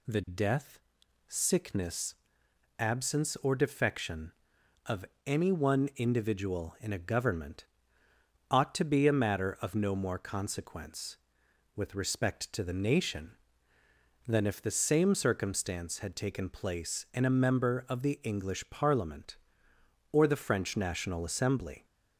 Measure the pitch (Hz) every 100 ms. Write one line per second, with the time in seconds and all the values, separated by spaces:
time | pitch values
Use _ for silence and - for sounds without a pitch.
0 | - 107 92 90 101 135 - - _ _
1 | _ _ _ - - 180 - 101 87 -
2 | - - _ _ _ _ _ - 113 127
3 | 127 147 151 - 139 131 139 - 113 -
4 | - 80 80 _ _ _ _ _ - 104
5 | 98 _ - 143 180 180 139 135 139 -
6 | 120 120 107 98 98 90 82 - 110 98
7 | 87 117 120 85 73 - - _ _ _
8 | _ _ _ _ _ 127 143 - 160 143
9 | 143 147 110 98 95 - 104 107 101 98
10 | 95 92 - 98 98 - - 87 80 -
11 | - - _ _ _ _ _ - 101 101
12 | 92 - 107 - - - 90 92 104 160
13 | - 78 80 - _ _ _ _ _ _
14 | _ _ - 113 104 - 107 - - 156
15 | 190 190 127 110 98 92 - 87 85 -
16 | 101 - 101 - 92 - - 87 85 -
17 | - 127 131 131 127 127 123 123 - 127
18 | 143 143 - 101 95 95 - - 147 131
19 | 82 73 - - _ _ _ _ _ _
20 | _ 147 151 143 - 101 92 113 92 82
21 | - 85 85 - 127 131 85 - _ _
22 | _